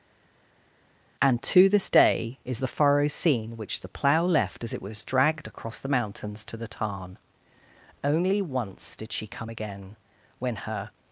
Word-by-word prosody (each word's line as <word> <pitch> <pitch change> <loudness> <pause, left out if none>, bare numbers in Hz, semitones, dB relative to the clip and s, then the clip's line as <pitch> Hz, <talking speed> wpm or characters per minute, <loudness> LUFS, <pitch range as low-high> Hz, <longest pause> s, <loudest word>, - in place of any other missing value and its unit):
And 130 -4 +3
to 185 +1 +7
this 205 0 +2
day 115 +3 +4
is 125 -2 -4
the 130 - -1
furrow 145 +2 +3
seen 135 -7 +2
which 110 -3 -4
the 90 - -10
plough 145 - +2
left 165 -8 +1
as 115 - -4
it - - -4
was 105 +2 -7
dragged 150 +5 +1
across 115 0 -6
the 135 - -7
mountains 105 -4 -2
to 115 +1 -5
the 115 0 -6
tarn. 100 -4 -5 0.9
Only 175 +8 +2
once 130 - -4
did 110 +2 -8
she 110 - -3
come 115 +1 -8
again, 105 -2 -8 0.4
when - - -2
her - - -6
120 Hz, 160 wpm, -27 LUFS, 110-145 Hz, 0.9 s, to